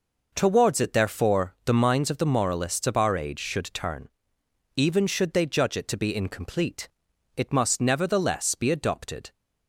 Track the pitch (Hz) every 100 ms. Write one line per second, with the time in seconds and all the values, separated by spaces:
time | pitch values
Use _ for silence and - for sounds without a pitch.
0 | _ _ _ - 196 214 233 143 - 113
1 | 107 - 113 98 92 _ - 117 120 131
2 | 147 147 156 127 95 87 85 - - 110
3 | 107 92 73 71 - 98 87 - 87 71
4 | - _ _ _ _ _ _ - 151 180
5 | 196 - 185 180 160 - 123 - - 107
6 | 107 107 95 - 90 - 165 - - _
7 | _ _ _ - 127 139 117 - 123 135
8 | 180 202 156 76 - - 123 156 110 82
9 | - - - _ _ _